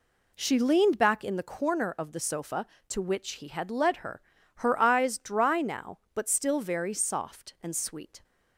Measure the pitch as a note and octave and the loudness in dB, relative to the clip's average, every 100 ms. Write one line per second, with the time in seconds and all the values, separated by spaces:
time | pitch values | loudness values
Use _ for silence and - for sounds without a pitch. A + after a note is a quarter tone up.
0 | _ _ _ - - B3+ B3+ E4 G4+ B3 | _ _ _ -8 0 2 6 6 6 6
1 | G#3+ G#3+ - F#3+ - - D4 E4+ G3+ - | 4 2 -4 -6 -6 -4 -2 0 -2 -4
2 | D#3 - - D3+ - C#3 A3+ _ _ - | -8 -6 -4 -6 -4 -6 -6 _ _ -6
3 | F#3 F#3+ - - D3 D#3+ F#3 A#3 D#4+ - | -2 -4 -4 -12 -10 -8 -6 2 2 0
4 | - - _ _ _ - A#3+ - A3+ B3 | -10 -12 _ _ _ -4 0 4 4 4
5 | B3+ A3 - G#3 B3 E4+ B3+ C#3 - G3+ | 2 -2 -4 2 2 2 0 -4 -10 -16
6 | _ - - - C#4 D4 F#3 E3+ F3+ G#3+ | _ -6 -2 0 0 0 -2 -4 -2 -2
7 | - E3 F2+ - - _ E3+ E3 - D3+ | -2 -2 -6 -12 -20 _ -8 -6 -6 -10
8 | - - _ _ _ | -16 -20 _ _ _